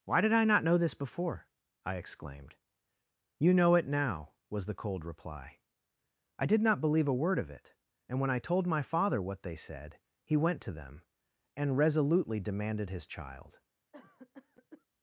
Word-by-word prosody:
"Why - - +2
did 220 +1 +3
I 225 -1 +6
not 210 -5 +5
know 165 +2 +5
this 170 -2 +1
before? 165 +6 -6 0.4
I 95 - -3
exclaimed." 70 -5 -11 0.8
"You 175 +5 +5
know 175 -1 +6
it 175 - +4
now," 135 - -2
was 105 -3 -5
the 105 - -7
cold 95 -6 -5
reply. 80 -4 -12 0.8
I - - -1
did 215 +1 +3
not 220 -2 +4
believe 155 -1 +2
a 130 -1 0
word 185 +4 +1
of - - -3
it, 70 -3 -18 0.3
and 130 +2 -3
when 135 -1 +1
I 125 - 0
told 180 +8 0
my 160 -4 +1
father 165 - 0
what 95 +1 -7
they 85 -3 -8
said, - - -12 0.2
he 155 - +1
went 165 +2 +1
to - - -7
them, 75 0 -14 0.5
and 140 -2 0
resolutely 150 -4 +3
demanded 105 0 -4
his 90 -2 -7
child. - - -13
140 Hz, 170 wpm, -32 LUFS, -, 0.8 s, I